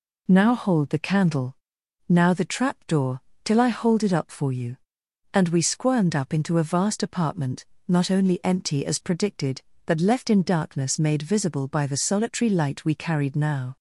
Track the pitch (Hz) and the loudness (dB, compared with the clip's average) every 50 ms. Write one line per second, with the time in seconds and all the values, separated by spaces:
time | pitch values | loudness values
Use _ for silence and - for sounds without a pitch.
0 | _ _ _ _ _ - 185 190 202 233 247 226 - 202 175 156 147 - - 151 | _ _ _ _ _ 4 4 6 6 4 2 0 0 0 0 0 0 0 -4 -6
1 | - - 185 202 190 165 151 135 127 127 - _ _ _ _ _ _ _ _ _ | -2 0 0 2 2 2 0 0 -4 -4 -10 _ _ _ _ _ _ _ _ _
2 | _ - 175 175 175 180 185 170 175 _ - - 247 269 - _ _ - 170 147 | _ 2 4 4 6 4 4 0 -2 _ -2 -2 -2 -4 -4 _ _ -2 -2 0
3 | 131 131 127 131 _ - - _ _ - 214 226 247 247 214 - - 233 226 214 | 0 -2 -6 -8 _ -20 -20 _ _ 0 2 2 4 2 0 0 0 2 2 2
4 | 214 202 185 156 - _ - - 147 135 131 127 123 117 131 _ _ _ _ _ | 2 2 0 0 -2 _ -6 -4 -4 -4 -2 -4 -6 -8 -10 _ _ _ _ _
5 | _ _ _ _ _ _ - 202 185 170 165 170 156 - - _ - 254 262 240 | _ _ _ _ _ _ 2 2 2 4 2 0 0 0 -4 _ 0 0 2 2
6 | 196 170 160 147 131 _ - 156 151 - 170 165 160 156 - 175 190 214 - - | 2 2 0 -2 -2 _ -2 -4 -2 0 0 0 0 0 0 0 0 0 -2 -4
7 | 208 180 - 180 165 143 - 180 135 127 131 - - _ - - _ - 180 175 | -6 -6 -2 -2 -2 -2 -2 -4 -6 -6 -6 -8 -12 _ -20 -16 _ 0 2 2
8 | 180 - 190 190 196 190 180 - - 185 185 185 - - 151 139 - 165 160 - | 2 2 0 2 2 2 0 0 0 -2 -2 -2 -2 -4 -4 -2 -2 -2 -4 -4
9 | _ - 180 165 214 196 _ - 143 135 131 - _ _ - - _ - 170 151 | _ -4 -2 -2 -2 -4 _ -4 -6 -4 -6 -6 _ _ -20 -18 _ -4 -2 0
10 | 170 202 247 262 - - 220 196 165 - 185 160 151 - - 143 131 135 - - | 2 2 0 0 0 2 2 2 2 2 0 0 -2 -4 -6 -6 -4 -4 -2 0
11 | 156 151 151 147 151 151 202 214 202 180 - 139 135 139 - 151 143 135 143 135 | 0 0 0 -2 -2 -2 -2 0 0 -2 -4 -4 -6 -4 -2 -2 -2 -2 -2 -4
12 | - - 196 202 226 233 - - 240 226 202 170 151 139 - - - 160 151 - | -2 -2 0 -2 -2 -2 -2 -2 0 0 2 2 0 -2 -4 -4 -2 -2 -2 -2
13 | - - 165 147 143 135 143 147 147 151 147 135 127 127 131 _ | -2 -2 -2 0 0 0 0 -2 -2 0 -2 -4 -6 -8 -10 _